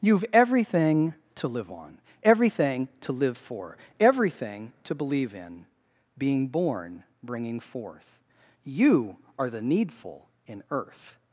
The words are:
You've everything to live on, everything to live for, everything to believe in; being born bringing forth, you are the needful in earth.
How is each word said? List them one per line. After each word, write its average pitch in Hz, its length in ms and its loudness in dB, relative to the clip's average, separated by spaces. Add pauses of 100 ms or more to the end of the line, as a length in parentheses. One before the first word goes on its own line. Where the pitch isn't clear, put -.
You've 202 320 4
everything 170 800 4 (220)
to - 120 -6
live 117 240 -6
on, 80 280 -16 (240)
everything 165 680 4 (120)
to - 100 -6
live 127 260 0
for, 95 420 -14 (240)
everything 143 720 0 (120)
to 165 100 -8
believe 139 400 -4
in; 87 320 -16 (500)
being 135 300 0
born 104 560 -4 (200)
bringing 117 380 -8
forth, - 580 -14 (460)
you 139 520 2 (200)
are 127 140 -4
the 113 100 -8
needful 131 680 -4 (180)
in 101 240 -16
earth. - 480 -8 (140)